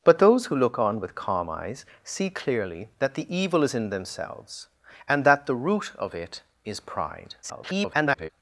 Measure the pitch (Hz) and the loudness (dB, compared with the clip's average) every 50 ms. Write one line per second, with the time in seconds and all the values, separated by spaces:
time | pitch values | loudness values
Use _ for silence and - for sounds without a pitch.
0 | _ 175 165 - 196 208 240 254 240 - 156 135 127 117 - - 113 101 107 110 | _ 6 8 8 8 6 6 6 2 -2 0 2 2 0 2 0 0 0 0 -2
1 | 92 87 - - - - 95 90 85 82 80 82 82 90 127 - - - - _ | -6 -8 -10 -8 -4 -2 -2 -2 -2 -4 -6 -8 -8 -10 -10 -12 -16 -20 -20 _
2 | _ - - - 196 190 - - - - 127 113 101 92 85 85 107 - _ _ | _ -12 -6 -4 -4 -4 -4 -6 -4 -2 -2 -2 -2 -4 -8 -12 -14 -16 _ _
3 | 139 135 135 156 160 - 175 180 190 185 175 165 147 131 - 120 110 101 98 95 | -4 -2 -2 -6 -8 -4 -4 -2 -2 0 2 2 2 2 0 -2 -4 -2 -4 -6
4 | 92 - - - - - - - - - - - - _ _ _ _ - - - | -6 -8 -8 -8 -8 -10 -10 -16 -16 -18 -18 -18 -18 _ _ _ _ -20 -20 -20
5 | - - 143 143 135 147 143 143 - - 135 120 131 170 208 202 - - - - | -2 0 0 4 8 6 6 6 4 -4 -4 -2 0 0 -2 -2 -2 -8 -8 -8
6 | - 92 - 85 85 - - - _ _ _ _ _ 107 101 - _ - - - | -8 -8 -6 -8 -10 -10 -12 -20 _ _ _ _ _ -12 -12 -10 _ -10 -6 -6
7 | 80 76 - - - - - _ - - - - - - 180 196 208 190 - 147 | -6 -6 -8 -14 -18 -20 -20 _ -16 -16 -14 -14 -10 -6 -4 -4 -4 0 0 0
8 | 151 143 139 - 82 78 _ _ | 2 2 0 -2 -4 -14 _ _